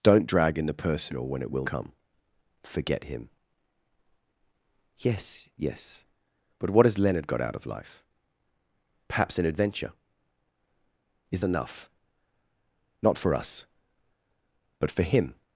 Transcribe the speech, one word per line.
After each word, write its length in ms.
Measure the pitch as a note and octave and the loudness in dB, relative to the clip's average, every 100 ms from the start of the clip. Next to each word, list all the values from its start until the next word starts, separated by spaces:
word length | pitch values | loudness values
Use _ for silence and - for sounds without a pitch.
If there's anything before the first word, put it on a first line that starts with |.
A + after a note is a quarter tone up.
Don't 240 | G#2+ G#2 D#2+ | 8 6 6
drag 320 | F#2 D#2+ D#2+ | 4 4 2
in 80 | D2+ | -4
the 80 | |
personal 540 | D2+ E2+ D2 - C2 B1+ | -2 -2 -2 -4 -6 -6
when 140 | C2 | -6
it 100 | A#1+ | -6
will 140 | C2 | -6
come. 260 | C2+ C#2 G1+ _ _ _ _ _ _ _ | -4 -6 -8 _ _ _ _ _ _ _
Forget 420 | - E2 C2+ C2+ | -8 -8 -4 -4
him." 240 | D2+ B1 A#1 _ _ _ _ _ _ _ _ _ _ _ _ _ _ _ _ _ | -4 -12 -12 _ _ _ _ _ _ _ _ _ _ _ _ _ _ _ _ _
"Yes, 520 | B2 G#2 - - - - | -2 -2 -4 -8 -14 -8
yes, 480 | D2 - - - _ _ _ _ _ _ | -8 -6 -12 -14 _ _ _ _ _ _
but 100 | - | 4
what 160 | G#2 | 6
has 120 | A#2 G2 | 6 6
Leonard 300 | G2 F2 - | 2 2 -2
got 140 | A#1+ | -4
out 140 | A#1+ | -4
of 100 | - | -6
life?" 380 | - G1+ - - _ _ _ _ _ _ _ _ _ _ _ | -10 -10 -12 -20 _ _ _ _ _ _ _ _ _ _ _
"Perhaps 280 | - - - | -2 0 0
an 80 | |
adventure." 460 | E2 D#2+ G#2 G2+ A1 - _ _ _ _ _ _ _ _ _ _ _ _ _ | 0 0 -2 -2 -10 -12 _ _ _ _ _ _ _ _ _ _ _ _ _
"Is 100 | F#2 | -2
enough?" 460 | F#2+ F2 - - - _ _ _ _ _ _ _ _ _ _ _ | 0 -2 -4 -12 -18 _ _ _ _ _ _ _ _ _ _ _
"Not 160 | G#2+ - | 0 2
for 180 | F#2 | 0
us. 300 | C2+ - - - _ _ _ _ _ _ _ _ _ _ _ | 0 -4 -10 -12 _ _ _ _ _ _ _ _ _ _ _
But 120 | - | -4
for 120 | - | -2
him." 340 | E2 C3 C#2+ - _ | 2 2 0 -10 _